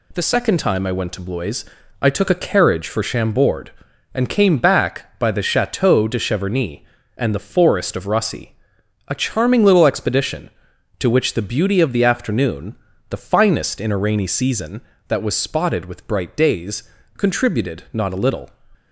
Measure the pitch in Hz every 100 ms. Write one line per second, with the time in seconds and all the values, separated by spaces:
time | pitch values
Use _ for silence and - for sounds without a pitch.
0 | _ - - 240 233 180 117 95 95 92
1 | 90 - 90 87 90 123 - - - _
2 | 139 - 190 175 - 202 151 82 - -
3 | - 123 113 107 131 76 - - _ _
4 | _ - 127 - 202 143 175 180 87 -
5 | - _ 113 101 - - 101 - 190 131
6 | 110 117 - 104 98 127 101 73 _ _
7 | _ - 117 101 - 175 170 98 - 95
8 | 98 107 - - - _ _ _ _ _
9 | _ 147 - 220 247 247 202 185 151 -
10 | - 131 - 71 - _ _ _ _ _
11 | 123 127 - - 98 123 190 196 156 120
12 | 120 120 - 107 135 71 85 - _ _
13 | _ - - 175 214 123 73 - 107 101
14 | 104 107 95 - 127 117 78 104 _ _
15 | _ 110 107 - - 156 175 101 87 90
16 | - 104 90 - 156 95 90 - - _
17 | _ - 196 - 254 139 90 82 - 113
18 | 98 92 120 85 69 _ _ - _